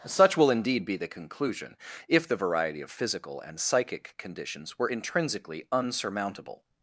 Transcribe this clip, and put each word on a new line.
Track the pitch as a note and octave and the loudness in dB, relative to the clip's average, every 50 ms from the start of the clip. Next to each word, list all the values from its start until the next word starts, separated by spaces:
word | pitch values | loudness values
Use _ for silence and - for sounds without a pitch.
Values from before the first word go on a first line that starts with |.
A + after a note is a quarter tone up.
| - | -10
Such | - - - F#3+ F#3+ - | -4 8 8 8 8 10
will | E3 D3+ C#3 | 6 6 6
indeed | B2 A2+ G#2 B2 C3 A#2 F2+ | 6 4 2 2 0 0 0
be | - F#2+ | -2 -2
the | E2 F2 | -2 -4
conclusion, | E2 - F#2+ E2 D2+ - - C#3+ - G#2 - - B1 - _ - - - - - | -6 -8 -12 -14 -14 -6 -4 -2 -2 -2 -6 -10 -12 -14 _ -16 -16 -16 -16 0
if | - - E3 D#3+ | 4 4 4 4
the | - B2 | 2 -2
variety | F#2+ G2 F2+ E2 E2 E2 D#2+ D2+ D2 | 0 2 2 2 2 0 0 -2 -6
of | C#2 - | -10 -12
physical | - - B2 A2 - F2+ - D2 C#2 C#2 | -6 -6 -4 -4 -4 -6 -8 -10 -10 -10
and | - D#2 D#2+ E2 | -10 -12 -8 -4
psychic | - - C#3 B2+ B2+ - F#2 - - - _ | -2 2 2 2 2 0 -6 -10 -10 -14 _
conditions | - - G2 E2+ E2+ D2 - - D2 D#2 - - - | -14 -12 -10 -10 -8 -8 -8 -10 -10 -12 -14 -4 -4
were | B2 | -2
intrinsically | - B2 A2+ - - - F3 E3 C#3 G#2+ F#2+ - - D#2+ D#2 - _ | -2 -2 -4 -6 -2 0 0 0 0 -4 -6 -8 -8 -10 -10 -4 _
unsurmountable. | B2+ C3 B2+ A#2+ A#2 - - G#2 G2 G#2 G2+ G2+ G2 - - - G1+ - _ _ _ _ | -2 0 0 -2 -4 -4 -4 -2 -2 -2 -2 -2 -4 -8 -12 -14 -16 -16 _ _ _ _